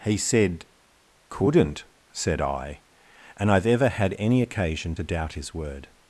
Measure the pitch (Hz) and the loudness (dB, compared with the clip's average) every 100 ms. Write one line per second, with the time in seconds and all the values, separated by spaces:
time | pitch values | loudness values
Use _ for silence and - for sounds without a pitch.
0 | 107 104 - 117 98 85 - _ _ _ | 0 0 2 2 2 0 -12 _ _ _
1 | _ _ _ - 98 156 80 73 - _ | _ _ _ 0 4 4 2 -2 -14 _
2 | _ - - 76 69 69 69 71 _ _ | _ -6 -2 0 -2 -4 -8 -14 _ _
3 | _ - - - 101 98 110 120 127 - | _ -20 -20 -2 4 4 4 2 2 2
4 | 98 98 107 127 120 - 85 80 85 82 | -2 0 0 2 0 -2 -2 -4 -6 -6
5 | 80 85 80 - 73 82 73 69 - _ | -4 -4 -4 -8 -10 -10 -10 -10 -16 _